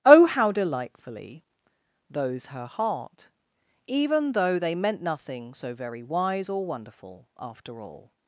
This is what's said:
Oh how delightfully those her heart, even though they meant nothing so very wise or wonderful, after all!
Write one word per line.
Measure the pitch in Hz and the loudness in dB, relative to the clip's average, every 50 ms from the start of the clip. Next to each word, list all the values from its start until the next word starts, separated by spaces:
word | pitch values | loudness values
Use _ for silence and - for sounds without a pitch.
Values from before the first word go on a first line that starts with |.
| _ | _
Oh | 262 294 320 339 | 12 12 12 12
how | 330 - 277 220 208 | 6 4 0 0 0
delightfully | 196 208 196 175 139 127 127 - _ - - 131 117 107 - 101 120 165 _ _ _ _ _ _ _ _ _ _ _ _ _ _ | 0 0 -2 -2 -2 -4 -6 -10 _ -20 -16 -14 -14 -14 -14 -16 -18 -20 _ _ _ _ _ _ _ _ _ _ _ _ _ _
those | 147 147 139 127 127 127 - | -6 -4 -4 -2 -4 -6 -10
her | - 143 131 123 | -12 -12 -14 -14
heart, | 120 - - 220 220 180 131 120 - _ - - _ _ _ _ _ _ _ _ _ _ _ _ | -10 -6 -4 -2 -2 -2 -4 -8 -14 _ -20 -20 _ _ _ _ _ _ _ _ _ _ _ _
even | - 262 277 294 285 311 302 294 285 | -4 -2 -2 0 0 0 0 0 0
though | 240 214 180 180 180 | 0 0 0 0 0
they | 175 175 165 170 | 0 -2 -2 -2
meant | 175 196 214 214 - 175 | -2 -2 -2 -4 -4 -6
nothing | 170 156 143 - - 131 123 117 120 | -6 -6 -6 -8 -12 -12 -12 -12 -14
so | 131 - - 123 123 | -14 -10 -10 -10 -8
very | 120 127 120 120 120 120 | -8 -10 -10 -10 -12 -10
wise | 127 156 175 185 190 190 196 190 190 | -6 -4 -2 -2 -2 -4 -4 -6 -6
or | 196 196 190 | -6 -6 -6
wonderful, | 175 147 117 110 104 - _ - 92 92 92 117 _ _ | -6 -8 -8 -10 -16 -18 _ -18 -18 -18 -20 -20 _ _
after | - - 120 113 - _ - 117 113 | -14 -14 -14 -14 -14 _ -16 -14 -12
all! | 107 90 73 69 101 113 _ _ _ | -14 -14 -16 -18 -20 -20 _ _ _